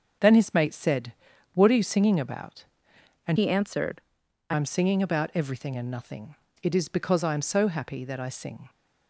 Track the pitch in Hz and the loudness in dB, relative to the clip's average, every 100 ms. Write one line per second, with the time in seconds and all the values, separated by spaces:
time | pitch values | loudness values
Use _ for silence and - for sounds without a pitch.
0 | _ _ 202 226 202 175 156 - 165 135 | _ _ 6 8 6 2 0 0 -2 -2
1 | 120 - _ _ _ 180 202 247 190 202 | -6 -18 _ _ _ 4 4 4 2 2
2 | 208 180 123 - - - - _ _ - | 2 2 -2 -8 -12 -18 -20 _ _ -20
3 | _ _ - 165 202 190 202 147 82 - | _ _ -2 0 2 0 -2 -4 -6 -8
4 | _ _ _ _ _ 151 143 - 185 190 | _ _ _ _ _ -2 -2 0 0 0
5 | 190 156 156 180 139 131 143 127 120 123 | 0 -2 -2 -4 -4 -6 -8 -6 -6 -8
6 | - 120 107 - _ _ 175 180 156 175 | -10 -14 -14 -20 _ _ -2 -2 -2 -6
7 | - 180 170 147 - 202 208 156 123 131 | 0 0 2 -2 -2 0 0 -2 -6 -10
8 | 127 131 127 - 127 117 127 _ _ _ | -8 -8 -8 -8 -12 -14 -18 _ _ _